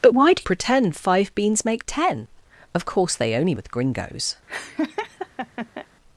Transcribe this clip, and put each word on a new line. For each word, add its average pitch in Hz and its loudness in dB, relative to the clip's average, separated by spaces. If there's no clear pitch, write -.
"But 254 8
why 285 6
do - 0
pretend 226 0
five 190 0
beans 208 0
make 226 -2
ten?" 175 -4
"Of 175 -2
course - 0
they 113 -2
only 156 2
with - -12
gringos." - -4